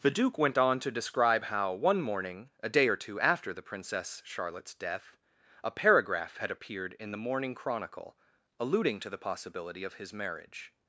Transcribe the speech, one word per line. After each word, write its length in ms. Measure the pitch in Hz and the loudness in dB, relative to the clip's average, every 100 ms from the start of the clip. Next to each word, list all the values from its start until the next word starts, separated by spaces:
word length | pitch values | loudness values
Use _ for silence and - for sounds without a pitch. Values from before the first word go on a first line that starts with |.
The 100 | 143 | 4
Duke 240 | 139 254 | 4 2
went 220 | - 147 131 | 4 4 6
on 220 | 131 127 | 4 4
to 100 | 135 | 0
describe 560 | 117 - 127 120 113 | -4 -4 4 4 4
how, 280 | - 104 98 | 2 0 0
one 280 | 92 156 202 | 2 2 2
morning, 480 | 127 101 92 90 127 _ | 0 -2 -2 -8 -14 _
a 60 | 113 | 0
day 180 | 143 127 | 4 4
or 80 | |
two 260 | 98 - 101 | 2 -4 0
after 320 | 139 170 104 | 2 2 -4
the 80 | 87 | -10
Princess 640 | - 101 90 98 - - | -10 -10 -4 -6 -6 -12
Charlotte's 480 | - - 87 87 - | -10 -6 -6 -6 -14
death, 420 | - 90 92 - _ _ _ _ - | -8 -6 -6 -10 _ _ _ _ -8
a 60 | - | -6
paragraph 680 | - 208 180 101 87 82 - | 2 6 6 6 -4 -4 -6
had 120 | 107 | -6
appeared 460 | 95 - 98 92 - | -6 -8 -8 -8 -8
in 140 | 107 | -8
the 60 | 104 | -6
Morning 360 | 117 131 131 | -2 -2 -2
Chronicle, 640 | 120 139 117 87 - - _ _ _ _ _ | -4 -4 -4 -6 -10 -14 _ _ _ _ _
alluding 400 | 127 202 175 101 | 0 2 2 -2
to 80 | 104 | -8
the 80 | 98 | -6
possibility 680 | 104 90 - 90 87 90 | -6 -6 -8 -8 -8 -8
of 120 | 95 - | -10 -8
his 180 | 95 | -12
marriage. 580 | 104 101 80 - - - _ | -6 -6 -6 -12 -16 -16 _